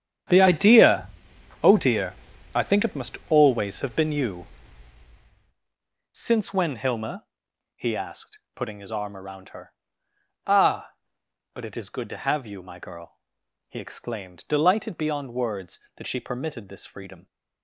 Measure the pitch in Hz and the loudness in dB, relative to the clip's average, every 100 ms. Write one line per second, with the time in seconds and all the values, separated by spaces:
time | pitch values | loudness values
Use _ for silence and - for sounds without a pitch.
0 | _ _ - 180 190 165 202 233 147 98 | _ _ 4 6 6 6 8 10 8 6
1 | - - - - - - 175 208 131 110 | -4 -20 -20 -20 -20 2 4 6 4 0
2 | 90 - - - - 127 - 202 196 143 | -2 -8 -20 -20 -6 -4 0 0 0 -4
3 | 123 - - 151 143 117 101 - 131 117 | -10 -12 2 6 6 4 -2 -4 -4 -2
4 | 156 147 123 87 90 - - - - - | -2 0 -2 -4 -14 -20 -20 -20 -20 -20
5 | - - _ _ _ _ _ _ _ _ | -20 -20 _ _ _ _ _ _ _ _
6 | _ - - 226 - 190 165 117 131 117 | _ -12 0 0 0 -2 -2 -2 -2 -2
7 | 110 196 _ _ _ _ _ _ 120 107 | -6 -8 _ _ _ _ _ _ -4 -4
8 | 92 - - - _ - 110 104 101 107 | -6 -10 -14 -18 _ -10 -10 -10 -10 -8
9 | 104 98 95 95 95 95 90 _ _ _ | -8 -10 -12 -14 -14 -16 -18 _ _ _
10 | _ _ _ _ - 202 170 104 - _ | _ _ _ _ 0 4 4 0 -12 _
11 | _ _ _ _ _ - 110 113 104 - | _ _ _ _ _ -10 -8 -8 -8 -8
12 | 110 104 135 147 113 98 90 87 92 85 | -8 -6 -4 -4 -6 -12 -12 -14 -12 -12
13 | 85 _ _ _ _ _ _ 120 - - | -14 _ _ _ _ _ _ -12 -10 -10
14 | - 110 92 90 - 151 165 214 214 170 | -8 -8 -10 -18 -2 2 2 2 -4 -6
15 | 156 147 135 120 120 101 90 - _ _ | -4 -4 -6 -4 -4 -4 -8 -16 _ _
16 | 113 127 - 123 151 131 95 98 - 101 | -8 -8 -6 -6 -6 -8 -12 -14 -14 -14
17 | 98 90 _ _ _ _ | -14 -16 _ _ _ _